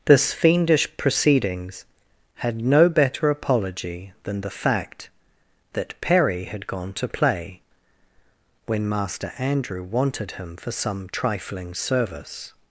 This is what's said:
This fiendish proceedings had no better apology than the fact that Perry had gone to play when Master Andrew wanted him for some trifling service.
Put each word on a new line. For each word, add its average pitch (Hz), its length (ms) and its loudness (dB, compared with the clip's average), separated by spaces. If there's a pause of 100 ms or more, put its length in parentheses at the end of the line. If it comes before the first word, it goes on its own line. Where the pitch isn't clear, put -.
This - 280 6
fiendish 165 640 4
proceedings 104 880 0 (500)
had 117 240 -4
no 143 300 6
better 147 400 2
apology 95 840 -2 (100)
than 101 180 -4
the 98 80 -6
fact - 600 -4 (640)
that - 280 -6
Perry 113 440 2
had 101 220 -10
gone 95 260 -6
to - 140 -4
play 92 540 -2 (1040)
when 107 220 0
Master 101 500 -2
Andrew 127 460 -2
wanted 113 480 -2
him 85 240 -10
for - 160 -8
some 98 400 -2
trifling 95 640 -4
service. - 800 -4 (160)